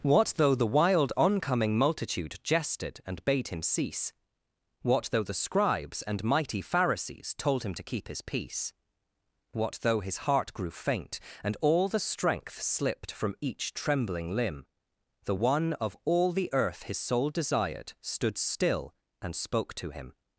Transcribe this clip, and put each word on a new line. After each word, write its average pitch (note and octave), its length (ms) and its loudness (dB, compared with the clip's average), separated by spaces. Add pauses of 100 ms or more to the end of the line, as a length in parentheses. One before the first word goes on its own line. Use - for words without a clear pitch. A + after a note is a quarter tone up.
What D3 340 6
though C#3+ 180 6
the A#2+ 180 2
wild D#3+ 420 4
oncoming C3 640 4
multitude A#2+ 640 0
Jested - 640 -2
and F#2+ 180 -8
bade C#3 260 0
him E2 120 -4
cease; - 520 -2 (680)
What B2 300 2
though A#2 100 2
the G2+ 200 0
Scribes A#2+ 600 0
and G2+ 220 -2
mighty B2+ 360 0
Pharisees - 800 0
Told C3+ 240 2
him F#2+ 140 -4
to - 80 -10
keep - 240 -6
his - 160 -8
peace; - 500 -6 (760)
What A2 320 -2
though A2+ 160 4
his F#2+ 260 -4
heart C#3 280 2
grew F2 180 -4
faint, - 480 -4 (240)
and G#2 180 0
all E3 260 4
the G3 120 0
strength - 640 -2
Slipped - 480 -2
from G2+ 300 -2
each - 340 -6
trembling G2 600 0
limb F#2+ 300 -2 (600)
The G2+ 100 0
One C#3 480 2
of A2 240 -4
all F3 260 2
the F3 220 -2
earth A2 300 0
his G2 140 -4
soul B2+ 320 0
desired G#2 680 -2
Stood - 380 -2
still F#2 560 0 (280)
and F2+ 140 -6
spoke - 400 -2
to E2+ 140 -6
him. C#2+ 240 -10 (240)